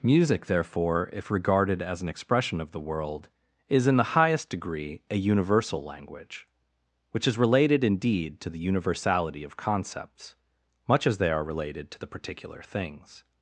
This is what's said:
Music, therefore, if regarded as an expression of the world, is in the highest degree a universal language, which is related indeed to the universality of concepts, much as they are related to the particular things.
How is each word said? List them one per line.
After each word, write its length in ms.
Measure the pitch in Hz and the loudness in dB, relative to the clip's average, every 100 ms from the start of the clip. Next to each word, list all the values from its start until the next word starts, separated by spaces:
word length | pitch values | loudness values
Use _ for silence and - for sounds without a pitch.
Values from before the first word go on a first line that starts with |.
Music, 440 | 120 156 165 127 - | 4 4 4 0 2
therefore, 640 | 90 80 87 85 82 92 | 0 0 -2 0 0 -2
if 160 | 101 - | -8 -2
regarded 520 | 101 95 98 98 92 | 0 4 4 4 0
as 200 | 90 87 | -4 -6
an 80 | 87 | -6
expression 520 | - - 123 - 85 | -8 0 0 0 -6
of 100 | 78 | -6
the 80 | 82 | -10
world, 480 | 76 78 76 76 - _ _ _ _ | -6 -6 -6 -8 -14 _ _ _ _
is 180 | 135 127 | 2 4
in 120 | 127 | 4
the 160 | 117 165 | 4 4
highest 320 | 160 160 - | 2 0 -4
degree 540 | 90 85 78 73 76 _ | -8 -6 -6 -8 -12 _
a 60 | 104 | -2
universal 680 | 98 104 92 107 113 73 | 2 2 4 2 2 -8
language, 640 | 73 71 71 78 82 - - _ _ _ _ _ _ | -8 -14 -14 -16 -16 -18 -20 _ _ _ _ _ _
which 160 | 113 135 | 0 0
is 100 | 113 | 4
related 460 | 120 131 151 147 | 4 6 4 4
indeed 560 | 117 98 120 98 80 76 | 4 2 2 0 -2 -8
to 80 | 90 | -10
the 120 | 82 | -4
universality 840 | 90 95 90 85 101 90 82 73 | -2 0 0 0 0 0 -2 -6
of 140 | 73 - | -14 -8
concepts, 800 | - 104 92 - - _ - _ _ _ _ _ - | -2 -2 -4 -10 -14 _ -20 _ _ _ _ _ 0
much 180 | 139 139 | 2 2
as 120 | 98 | 2
they 120 | 87 | 2
are 140 | 78 | 2
related 460 | 78 78 76 76 76 | -2 -6 -6 -8 -14
to 100 | - | -14
the 80 | - | -12
particular 560 | - - 76 85 80 | -12 -12 -12 -14 -16
things. 640 | - 104 85 73 - - _ _ | -8 -6 -6 -12 -20 -20 _ _